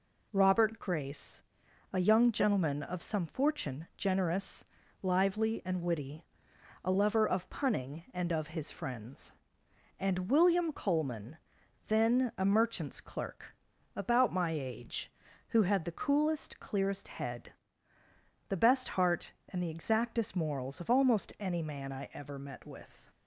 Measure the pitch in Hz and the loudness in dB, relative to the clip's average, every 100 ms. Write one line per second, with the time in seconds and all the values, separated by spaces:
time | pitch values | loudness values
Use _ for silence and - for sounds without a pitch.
0 | _ _ _ 196 190 190 220 220 - 165 | _ _ _ 4 4 6 2 0 -4 -2
1 | 139 143 - - _ _ _ _ _ 190 | -4 -8 -12 -14 _ _ _ _ _ 2
2 | 180 220 240 214 214 202 160 143 151 175 | 6 6 6 4 2 4 2 0 -4 -6
3 | - 202 165 - 285 302 - 131 165 - | -2 -2 -2 0 0 0 -6 -6 -10 -4
4 | 240 190 175 185 - - - _ _ _ | 0 2 0 -2 -4 -12 -16 _ _ _
5 | 185 180 196 202 220 226 185 185 175 160 | 0 2 2 2 -2 -2 -4 -2 0 -2
6 | 135 151 _ _ _ _ - - - 185 | -2 -10 _ _ _ _ -20 -8 -2 2
7 | 208 220 214 180 - - 254 165 131 156 | 2 2 2 0 -4 -2 0 0 -4 -10
8 | - 180 175 160 151 160 147 - 147 123 | -10 -4 -2 -2 -2 -6 -6 -6 -6 -6
9 | 110 135 - _ _ _ _ _ _ _ | -10 -14 -18 _ _ _ _ _ _ _
10 | 190 185 185 285 349 349 339 - - 165 | -2 0 2 6 6 4 0 -2 0 0
11 | 139 113 107 156 _ _ _ _ - 220 | 0 -4 -8 -14 _ _ _ _ 0 2
12 | 226 247 254 - 190 202 226 - 147 - | 4 2 0 0 2 4 2 -2 -6 -8
13 | - - 120 - - _ _ _ _ - | -8 -6 -6 -8 -20 _ _ _ _ -8
14 | 196 240 247 180 170 160 131 - - - | 0 2 2 0 -2 -2 -4 -8 -8 -10
15 | - _ - - _ 226 180 190 170 - | -10 _ -20 -20 _ 2 4 2 -2 -4
16 | - 285 302 311 - - - 202 196 196 | 0 2 2 -2 -6 -14 -4 -2 0 -2
17 | - - 127 120 - _ _ _ _ _ | -10 -8 -6 -6 -12 _ _ _ _ _
18 | _ _ _ _ _ 185 226 269 - - | _ _ _ _ _ 4 4 4 0 0
19 | 180 175 - _ - 180 175 165 - 220 | 2 0 -6 _ -8 -4 -4 -4 0 0
20 | 233 233 220 180 156 139 127 - 170 262 | 2 -2 -2 -2 -2 -2 -4 -6 0 4
21 | 262 220 - - 196 175 156 143 135 135 | 4 2 -2 -8 -4 -2 -4 -6 -6 -6
22 | 139 147 143 139 139 131 147 117 - - | -8 -10 -8 -8 -8 -10 -12 -12 -14 -20
23 | - _ | -20 _